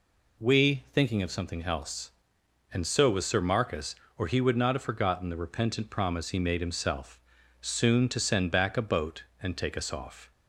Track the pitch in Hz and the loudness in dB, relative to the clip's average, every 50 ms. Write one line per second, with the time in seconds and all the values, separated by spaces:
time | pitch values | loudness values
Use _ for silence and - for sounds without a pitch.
0 | _ _ _ _ _ _ _ _ 110 117 139 139 139 139 143 131 - - _ 147 | _ _ _ _ _ _ _ _ 2 4 6 6 6 4 2 0 -6 -2 _ 2
1 | 139 120 110 104 92 90 - - 92 87 87 82 82 90 82 73 71 - - - | 2 2 2 0 0 -2 -2 -6 -6 -4 -6 -6 -2 -2 -2 -2 -4 -8 -10 -10
2 | - - _ _ _ _ _ _ _ _ _ _ _ _ - 95 85 - - - | -12 -14 _ _ _ _ _ _ _ _ _ _ _ _ -4 -4 -4 0 4 4
3 | 147 127 98 95 85 - - 104 90 90 95 113 123 - - 76 73 - - - | 4 6 4 2 -2 0 0 0 2 2 2 2 0 -2 -6 -10 -10 -12 -14 -16
4 | - _ _ - 107 87 123 127 127 127 117 120 123 123 131 131 - - 113 - | -20 _ _ -6 -4 0 0 2 2 2 2 2 0 0 0 -2 -4 -6 -2 0
5 | 107 92 90 - 92 87 85 82 85 - - - 117 113 - - 107 - - - | 2 2 2 0 -4 -6 -4 -4 -6 -6 -2 -2 -2 0 0 -4 -8 -6 -4 -2
6 | 98 90 87 85 - - - 95 90 87 85 85 85 87 82 - - 92 76 67 | -2 0 -2 -2 -4 -4 -2 0 0 0 0 0 -2 -4 -6 -2 -2 -2 -2 -2
7 | 67 - - _ _ _ _ _ _ _ _ _ - - - - - 117 117 123 | -8 -14 -20 _ _ _ _ _ _ _ _ _ -10 -8 -2 2 4 4 6 4
8 | 127 123 - 120 - - 117 98 92 87 90 92 95 98 - 127 113 104 104 85 | 2 2 0 -2 -2 0 2 2 2 2 2 2 2 2 0 -4 -2 0 0 0
9 | 78 82 - - - _ _ _ - 92 82 - - 76 - - - - - 69 | 0 -2 -8 -14 -20 _ _ _ -6 -6 -4 -4 -4 -4 -4 -6 -6 -6 -6 -8
10 | 65 67 - - - - _ _ _ | -8 -12 -16 -20 -20 -20 _ _ _